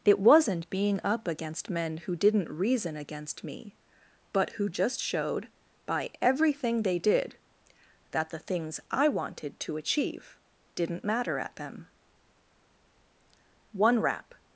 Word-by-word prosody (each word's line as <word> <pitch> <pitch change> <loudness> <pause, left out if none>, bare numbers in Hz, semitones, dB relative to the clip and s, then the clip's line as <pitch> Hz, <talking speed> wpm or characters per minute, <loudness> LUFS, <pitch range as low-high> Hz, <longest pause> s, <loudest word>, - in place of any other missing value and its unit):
It 205 -1 +6
wasn't 205 - +6
being 200 +1 +1
up 215 -1 -1
against 160 -1 -4
men 165 -3 -2
who 175 +2 -4
didn't 205 0 +3
reason 180 -1 0
against 150 0 -8
me - - -10 0.6
but 195 -1 +2
who 205 -1 -2
just 245 +8 0
showed - - -2 0.4
by - - -2
everything 265 -3 +3
they 185 -4 +1
did 215 - +2 0.7
that 160 0 -1
the 160 - -8
things 160 -3 -4
I 285 +3 +4
wanted 150 - -4
to 155 - -4
achieve 155 - -2 0.4
didn't 170 0 -3
matter 225 +4 0
at - - -6
them - - -11 1.8
one 225 +3 +4
rap. - - -2
195 Hz, 130 wpm, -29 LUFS, 165-230 Hz, 1.8 s, It